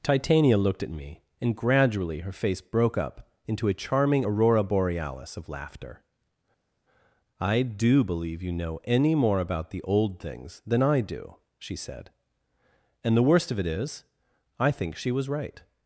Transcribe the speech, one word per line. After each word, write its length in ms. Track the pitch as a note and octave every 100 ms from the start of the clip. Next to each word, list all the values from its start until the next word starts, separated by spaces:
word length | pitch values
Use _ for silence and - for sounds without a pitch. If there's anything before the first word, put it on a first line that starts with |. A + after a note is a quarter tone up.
Titania 540 | - C3+ - D#3+ D3 G#2
looked 260 | G2 F#2+
at 60 | -
me 320 | D#2+ C#2+ D#2+ _ _
and 160 | A#2+
gradually 640 | A2+ A#2 C3+ C3+ G#2 E2+ D#2
her 100 | F#2
face 300 | - G#2+ F#2
broke 360 | _ A2+ A#2 G#2
up 320 | D2 - - _
into 220 | - A2 A2
a 60 |
charming 520 | F#2 - C3+ C#3+ C#3+
aurora 400 | G#2 G#2 A2+ A2+
borealis 760 | G2 G2+ F#2 E2+ D2+ C2 - -
of 120 | E2
laughter. 540 | C#2+ C#2+ - B1+ A#1+ _ _ _ _ _ _ _ _ _ _ _ _ _ _
"I 240 | F#2+ A2+
do 420 | B2+ G2+ A2+ C#3
believe 400 | G2+ E2+ E2+ E2
you 80 | F2+
know 280 | E2+ E2+ D#2+
any 320 | - B2 D3
more 240 | D#3+ A#2 F#2+
about 320 | F2+ E2 D#2+
the 100 | F2
old 360 | - G#2 G#2+ F2+
things 420 | E2 B1 C2 - G#2+
than 160 | A#2
I 180 | C3+ C#3+
do," 360 | G2 B1+ G1+ - _ _
she 180 | -
said. 360 | E2 - B1 - _ _ _ _ _ _ _ _ _
And 120 | A#2
the 80 | A2+
worst 280 | B2+ E3+ -
of 80 | A2
it 60 |
is, 380 | E2+ E2 C#3+ - _ _ _ _ _ _
I 120 | C3
think 260 | - F2 E2
she 140 | B2
was 180 | B2+ C3+
right. 340 | D3 C3+ - _ _